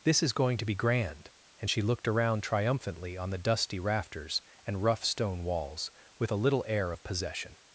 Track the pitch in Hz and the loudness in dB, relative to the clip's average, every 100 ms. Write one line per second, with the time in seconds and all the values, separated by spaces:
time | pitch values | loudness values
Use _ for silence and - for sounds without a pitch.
0 | - 156 147 - 131 120 107 98 117 123 | 4 4 2 2 2 2 0 2 2 2
1 | 90 76 - - - - 104 - 104 120 | 0 -6 -16 -20 -20 -6 -2 0 2 2
2 | - 110 117 110 - 104 110 135 - 85 | 2 2 2 0 0 2 2 0 -4 -8
3 | 90 90 92 95 101 113 - 95 98 107 | -8 -6 -4 -2 2 2 0 -2 0 0
4 | - 80 76 - - - - 98 110 113 | -2 -10 -6 -6 -6 -12 -6 0 2 2
5 | - - 107 90 87 87 71 78 - - | -2 0 -2 -2 -2 -2 -2 -8 -10 -12
6 | - - 113 104 123 131 110 107 90 85 | -20 -6 -2 2 2 2 0 0 0 -4
7 | - 90 90 - - - - | -6 -4 -4 -6 -12 -16 -20